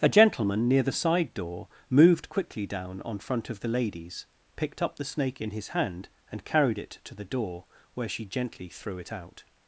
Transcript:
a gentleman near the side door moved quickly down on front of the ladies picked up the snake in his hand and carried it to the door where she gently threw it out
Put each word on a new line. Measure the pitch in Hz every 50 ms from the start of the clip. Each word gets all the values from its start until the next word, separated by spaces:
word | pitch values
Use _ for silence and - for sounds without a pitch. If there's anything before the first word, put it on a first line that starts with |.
| -
a | 143
gentleman | - 202 226 214 - - 110 98 98 107 117
near | 120 131 135
the | 127 135
side | - - - 165 165 180 170 - _
door | 104 90 85 87 95 92 - - - _ _
moved | 127 135 160 180 175 - - -
quickly | - 202 170 _ - 110 104
down | 98 104 92 92 92 95 95
on | - 110 110 101
front | - - 131 117 - -
of | 110 98
the | -
ladies | 117 113 127 123 107 - 85 82 87 - - - _ _ _ _ _ _
picked | - 156 147 - -
up | 180 - -
the | -
snake | 139 - - 156 135 131 123 -
in | 113 107
his | 95 110 101 -
hand | - 180 143 101 87 90 - - _ _ _ _
and | - 104 -
carried | - - 156 147 127 107 104
it | - - - -
to | _ - 107
the | 98 104
door | - 131 127 110 92 87 87 - _ _ - _ _ _
where | 127 120
she | 110 - - 110
gently | 95 - 127 123 120 - - 98 87
threw | - - - 107 92 92
it | 90 -
out | 113 95 85 - - - - _ _ _ _